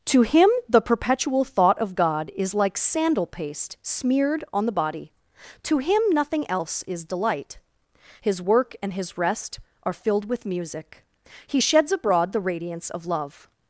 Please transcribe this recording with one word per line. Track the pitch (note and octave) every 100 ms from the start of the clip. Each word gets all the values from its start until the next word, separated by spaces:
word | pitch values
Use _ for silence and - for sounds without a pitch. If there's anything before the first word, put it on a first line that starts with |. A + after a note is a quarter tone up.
To | - C4
him | A3+ D#4 G4 B4 -
the | A3+
perpetual | A3 A#3 A3 B3+ D4 C4
thought | C4 - F3+ G3+
of | G3+
God | F#3 E3 D#3 D#3+
is | - F#3+
like | G#3 G3 -
sandal | - D#4+ D#4+ C#4 E3+
paste | - D3 - - -
smeared | - - B3 C4+ C#4 D#4 -
on | G3+
the | A3
body, | F#3 D#3 D#3 D3 _ _ _ - -
to | - D4+
him | C#4+ G#4 A4+
nothing | D4+ D4 D#4 -
else | F#3 D#3+ -
is | - F3
delight: | D#3+ F3+ A3 D3+ - - _ _ _ _ - -
His | G#3+ F#3
work | F3+ A3+ B3 -
and | G3
his | F#3 F3+ -
rest | F3 A3 - - - _
are | F#3+
filled | F3 A3 G3+ G#3
with | A#3+ G#3
music: | F3 E3 D#3+ - - _ _ _ - -
he | C#4
sheds | - D#4 D4+
abroad | F#4+ A3 F3 F3
the | G#3
radiance | F#3 E3+ E3+ E3+ -
of | F3 E3
love. | E3 D3 - - _